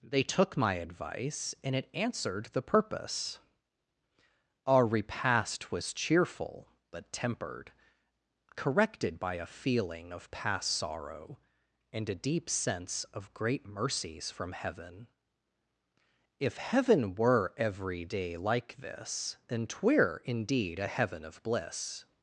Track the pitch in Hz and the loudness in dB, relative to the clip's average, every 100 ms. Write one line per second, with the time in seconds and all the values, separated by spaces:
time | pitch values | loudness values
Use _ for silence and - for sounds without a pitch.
0 | 123 139 135 - 185 - 110 90 82 85 | 2 0 2 4 4 4 2 2 -4 -8
1 | 78 87 131 - - - 131 131 - 151 | -8 -4 -6 -6 -8 -6 -2 -2 -2 -4
2 | 226 - 110 95 113 - - 214 208 87 | -2 -2 -4 -4 -2 -4 4 4 4 -6
3 | - - - - _ _ _ _ _ _ | -6 -6 -8 -10 _ _ _ _ _ _
4 | _ _ _ _ _ _ - 131 117 110 | _ _ _ _ _ _ 6 8 8 4
5 | - - 131 117 - - - 90 - - | 0 0 4 4 2 -6 -4 -4 -4 -6
6 | - 160 170 - 82 - - _ _ - | 2 4 4 -2 -8 -8 -18 _ _ -14
7 | - - 120 110 73 62 - _ _ _ | -10 -4 -4 -4 -6 -8 -14 _ _ _
8 | _ _ _ _ _ - 143 147 220 - | _ _ _ _ _ -4 2 4 2 2
9 | 104 82 92 87 85 - 135 120 92 82 | -2 -2 -4 -4 -8 -4 0 2 0 -6
10 | 85 85 - - 110 98 - - 80 78 | -10 -14 -12 -4 -2 0 -2 -2 -2 -6
11 | 73 78 - 147 _ _ _ _ _ 110 | -8 -12 -14 -16 _ _ _ _ _ -6
12 | 107 95 131 165 - - - 92 90 - | -4 -2 -2 -2 -2 -2 -2 -4 -6 -8
13 | - - 98 - 110 143 101 101 127 - | -6 -10 -10 -4 -2 -2 -6 -4 -2 -2
14 | 85 80 - - 92 - 95 82 85 90 | -6 -8 -10 -8 -8 -6 -8 -8 -14 -16
15 | 117 _ _ _ _ _ _ _ _ _ | -20 _ _ _ _ _ _ _ _ _
16 | _ _ _ _ 135 - - 247 269 190 | _ _ _ _ -2 -2 0 2 6 6
17 | 104 95 117 123 90 - 110 95 95 87 | 6 4 6 6 4 0 -2 0 -4 -4
18 | 85 101 90 85 98 120 - - - - | -4 -4 -4 -2 0 0 -2 -14 -12 -10
19 | - - - - - 117 113 - 208 302 | -8 -8 -8 -10 -6 -4 -4 0 4 6
20 | 98 80 - 117 107 135 92 85 98 - | 4 2 -4 -4 0 0 0 -2 -4 0
21 | 110 85 78 - 110 113 82 - - - | 0 -2 -12 -10 -2 -2 -2 -8 -10 -10
22 | - _ | -16 _